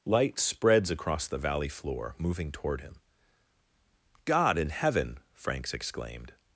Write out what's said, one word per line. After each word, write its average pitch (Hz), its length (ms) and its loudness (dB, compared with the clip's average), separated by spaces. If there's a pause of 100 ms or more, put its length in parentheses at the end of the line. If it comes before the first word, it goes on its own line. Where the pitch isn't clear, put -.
Light 120 340 2
spreads 110 500 4
across 78 380 -2
the 71 100 -4
valley 71 320 -2
floor, 62 480 -6
moving 85 340 -2
toward 71 300 -4
him. - 200 -18 (1200)
"God 156 320 4
in 80 120 0
heaven!" 76 500 0 (140)
Franks - 400 -6
exclaimed. 60 600 -10 (220)